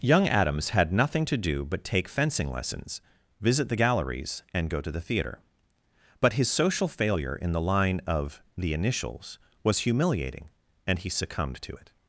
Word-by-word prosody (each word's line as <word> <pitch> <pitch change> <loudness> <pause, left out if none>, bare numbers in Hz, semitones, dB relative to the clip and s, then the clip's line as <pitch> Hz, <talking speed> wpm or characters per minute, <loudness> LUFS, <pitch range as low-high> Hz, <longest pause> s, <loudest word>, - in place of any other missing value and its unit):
Young 160 +9 +7
Adams 75 - +2
had 85 -1 +3
nothing 145 +10 +3
to 150 -2 0
do 75 - -1
but 70 - -5
take 90 -1 0
fencing 140 - 0
lessons, 65 -1 -6 0.4
visit 125 +6 +3
the 115 - 0
galleries 115 - +1
and 85 -3 -1
go - - -2
to 80 - -6
the 85 - -5
theatre; 85 - -3 0.8
but - - +5
his 130 -3 +3
social 185 - +3
failure 100 - -1
in 85 +4 -4
the 85 -1 0
line 95 +1 +2
of 75 -3 -3 0.2
"The 90 -4 -2
Initials," 110 +11 -3 0.2
was 110 -2 +4
humiliating 120 - 0 0.4
and 95 -2 +1
he 95 - -6
succumbed 65 -7 -3
to - - -9
it. - - -22
95 Hz, 175 wpm, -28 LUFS, 80-125 Hz, 0.8 s, Young